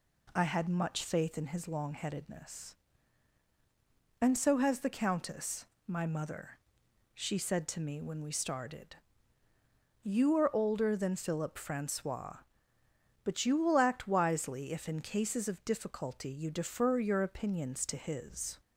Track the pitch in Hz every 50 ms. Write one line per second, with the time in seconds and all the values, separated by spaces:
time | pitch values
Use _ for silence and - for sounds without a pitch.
0 | _ _ _ _ _ - - 180 175 151 160 170 165 175 175 175 170 - - -
1 | - - - 165 160 160 - 160 156 139 160 170 - 170 160 151 147 143 151 -
2 | - 151 147 143 147 - - - 156 - - - - - - _ _ _ _ _
3 | _ _ _ _ _ _ _ _ _ _ _ _ _ _ _ _ _ _ _ _
4 | _ _ _ _ 240 254 262 - - 294 285 247 262 277 262 247 - 262 - -
5 | 226 196 185 170 - - - - - - - - - _ _ _ _ - 180 170
6 | 165 165 160 151 156 151 - - - - - _ _ _ _ _ _ _ _ _
7 | _ _ _ - - - 202 185 - - 190 175 160 - - 170 160 147 147 147
8 | 160 160 160 156 151 151 151 - - - 139 131 127 - 156 - - _ - -
9 | _ _ _ _ _ _ _ _ _ _ _ _ _ _ _ _ _ _ _ _
10 | _ 208 196 226 262 285 320 311 302 - - 214 220 214 220 208 220 214 214 190
11 | 196 185 185 - - - 160 151 156 135 - - - - 151 139 143 135 - -
12 | - 151 127 120 - - - - - _ _ _ _ _ _ _ _ _ _ _
13 | _ _ _ _ _ 202 - - - 240 277 311 320 339 320 269 254 254 247 -
14 | - 196 196 185 175 165 165 156 - - 127 131 139 131 156 160 - 165 160 156
15 | - - - 202 220 214 - 247 202 214 190 - _ - 220 - - - - -
16 | 160 127 - _ - 135 135 143 160 160 156 175 165 - - - 240 254 254 247
17 | 226 208 202 190 190 185 _ - - 208 196 170 143 127 131 - - - - 139
18 | - - 156 131 - 73 - - - - - - _ _ _